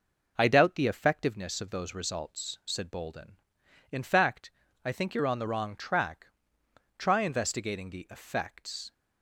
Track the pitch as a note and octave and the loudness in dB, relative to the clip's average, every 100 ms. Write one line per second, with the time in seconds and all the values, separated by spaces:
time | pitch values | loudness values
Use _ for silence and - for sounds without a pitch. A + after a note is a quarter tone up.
0 | _ _ _ - A#2 C#3 F3 - B2 - | _ _ _ 2 6 8 6 4 0 4
1 | D3 D#3 C#3+ G2+ F2 - F#2+ F#2+ F2 F#2+ | 2 2 -4 -4 -8 -6 -6 -6 -6 -6
2 | F2 F2 D2 - - - - - F2 F2+ | -6 -6 -8 -10 -12 -12 -8 -6 -6 -6
3 | D#2+ D#2+ E2 G2 _ _ _ - _ C3 | -8 -10 -18 -20 _ _ _ -20 _ -10
4 | - F#3 D#3 - - _ _ _ B2 B2+ | 2 4 4 -2 -20 _ _ _ -8 -4
5 | F#3 - C#3 B2 A2+ A2 G#2+ G2+ - F3+ | -4 0 0 0 0 -2 -4 -6 -2 0
6 | F#2 D#2+ - _ _ _ _ _ _ - | 0 -6 -20 _ _ _ _ _ _ -4
7 | - G3+ G3+ B2+ G#2+ - G#2+ G2 F#2 F2+ | 2 2 2 0 -2 -2 -4 -6 -6 -10
8 | - A2 - A#2+ E2+ - - - - _ | -12 -18 -4 -4 -4 -10 -12 -12 -12 _
9 | _ _ | _ _